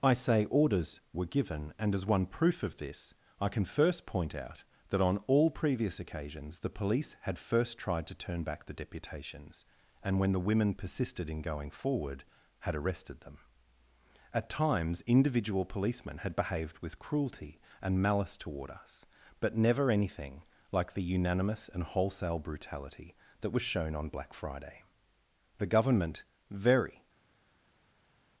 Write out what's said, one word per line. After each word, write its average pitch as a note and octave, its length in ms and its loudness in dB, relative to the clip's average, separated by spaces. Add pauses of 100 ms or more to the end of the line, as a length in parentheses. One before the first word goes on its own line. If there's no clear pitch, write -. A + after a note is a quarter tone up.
I C3 120 6
say A2 300 4
orders A#2 540 2 (140)
were F2 140 -2
given D2+ 500 -2
and G#2 160 0
as F#2+ 140 -2
one G2 180 4
proof - 380 0
of - 140 -4
this - 360 -8 (260)
I G2+ 100 0
can G2+ 160 0
first E3+ 420 2
point E2 260 -2
out C2 300 -10 (240)
that F#2+ 140 2
on F#2+ 180 4
all D3 320 4
previous A#2 480 0
occasions D2+ 600 -8
the - 120 -4
police G#2+ 500 0
had F2+ 160 -4
first - 400 0
tried E2 300 -2
to F2+ 80 -10
turn E2+ 280 -4
back D2+ 220 -6
the - 80 -10
deputations D2 920 -12 (400)
and F#2+ 160 2
when G2 120 4
the F#2+ 80 2
women G#2 340 4
persisted - 560 -4
in D#2 140 -6
going D2 260 -4
forward, D2+ 540 -4 (380)
had F2 140 -2
arrested D2+ 460 -4
them. - 200 -18 (920)
At A2+ 160 -2
times F2 560 2
individual A#2 600 4
policemen G2 540 -2
had E2+ 160 -4
behaved E2 440 -2
with - 180 -8
cruelty C3+ 640 -4 (200)
and F#2+ 220 2
malice G2+ 360 2
toward C#2 340 -8
us, - 340 -14 (340)
but - 140 0
never A#2+ 380 4
anything D#2+ 500 0 (300)
like F2+ 220 0
the G2 100 -2
unanimous F#2 680 2
and F2 140 -4
wholesale F#2 560 -2
brutality D2+ 760 -10 (260)
that G2+ 100 -2
was A#2 100 2
shown D#2+ 320 0
on D2+ 160 -2
Black C#2 240 -8
Friday. C#2+ 480 -10 (800)
The G2+ 80 0
Government A2 560 4 (260)
very G#2+ 540 2 (1400)